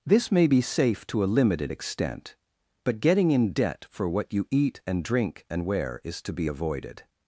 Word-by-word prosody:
This 220 +5 +4
may 175 -4 +6
be 135 -5 +6
safe 125 - 0
to 105 -4 -1
a - - +2
limited 95 - +2
extent, - - -6 0.5
but 115 -3 -1
getting 175 - +5
in 120 -9 +3
debt - - -2
for - - -3
what 100 +5 -3
you 100 -1 -1
eat 140 0 +1
and 90 -1 -2
drink 115 -4 -2
and 85 +1 -4
wear 70 -11 -3
is - - -7
to - - -6
be 80 -1 -2
avoided. 75 +2 -5
105 Hz, 200 wpm, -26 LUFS, 85-140 Hz, 0.5 s, may